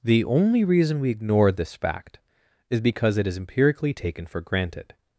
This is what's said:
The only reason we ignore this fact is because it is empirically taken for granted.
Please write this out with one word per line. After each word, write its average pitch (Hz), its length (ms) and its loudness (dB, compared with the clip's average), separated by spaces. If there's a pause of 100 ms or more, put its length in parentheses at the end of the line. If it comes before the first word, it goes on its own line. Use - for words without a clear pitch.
The 113 200 2
only 214 400 2
reason 170 360 2
we 135 120 0
ignore 107 400 4
this 85 240 -6
fact - 440 -8 (500)
is 117 120 -2
because 110 360 0
it 101 100 0
is 90 100 -4
empirically 139 560 -2
taken 85 340 -8
for 85 140 -8
granted. 90 540 -6 (240)